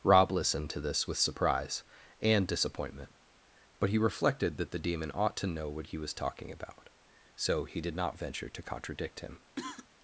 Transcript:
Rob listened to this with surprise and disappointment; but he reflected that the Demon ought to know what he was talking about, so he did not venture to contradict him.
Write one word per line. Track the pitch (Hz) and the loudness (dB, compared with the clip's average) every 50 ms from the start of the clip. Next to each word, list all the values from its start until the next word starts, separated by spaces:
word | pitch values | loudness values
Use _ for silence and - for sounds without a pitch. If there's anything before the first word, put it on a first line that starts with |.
| - | 10
Rob | 101 98 92 92 - | 10 10 10 10 8
listened | 92 90 78 - - 76 76 76 | 4 2 2 2 0 0 -2 -4
to | - 73 | -4 -4
this | 71 73 73 - - | -2 -2 -2 -2 -2
with | - 78 - | -2 0 0
surprise | - 78 71 - 90 78 69 67 71 - - - - - - - - - - - - | 0 -2 0 2 2 4 4 2 0 -4 -8 -10 -10 -14 -20 -20 -20 -20 -10 -2 2
and | 110 110 104 95 | 4 4 4 4
disappointment; | 85 85 - - 71 - - 73 64 67 69 67 - - - - - - - _ - - - - - - - | 2 0 0 -2 -2 -2 -4 -6 -6 -6 -12 -14 -14 -16 -20 -20 -20 -20 -20 _ -20 -20 -20 -20 -20 -4 -2
but | 104 98 | 0 2
he | 104 110 | 4 4
reflected | 110 107 - - 151 151 139 - - 87 78 | 2 2 2 2 0 0 2 2 -2 -2 0
that | 90 87 - | -2 -4 -4
the | - 85 | -4 -4
Demon | 78 87 85 80 80 78 - | -2 -2 -2 0 -2 -4 -2
ought | - 104 107 - | 0 0 0 0
to | - - | -2 -4
know | 95 82 80 78 73 | -2 -2 -2 -4 -4
what | 73 78 76 | -4 -6 -6
he | - - 80 | -6 -6 -8
was | 76 73 | -6 -8
talking | - - 69 67 - - - - | -6 -4 -4 -4 -4 -6 -12 -12
about, | - - - - - - - - - - _ - - - - - - | -10 -10 -12 -12 -14 -20 -20 -20 -20 -20 _ -20 -20 -20 -20 -20 -10
so | - - - 87 78 69 | -4 -2 0 0 0 -2
he | 69 - 85 | -4 -6 -4
did | 78 85 78 | -4 -4 -2
not | 87 90 78 - | -2 -2 -4 -4
venture | - 87 - - - - - | -6 -8 -6 -6 -8 -10 -8
to | - - - | -10 -12 -8
contradict | - - - - - - - - - - - | -8 -8 -8 -8 -10 -6 -6 -6 -8 -6 -12
him. | - - - - - - - - 1017 - - - - _ _ _ | -12 -12 -14 -16 -20 -14 -12 -10 -10 -10 -12 -14 -18 _ _ _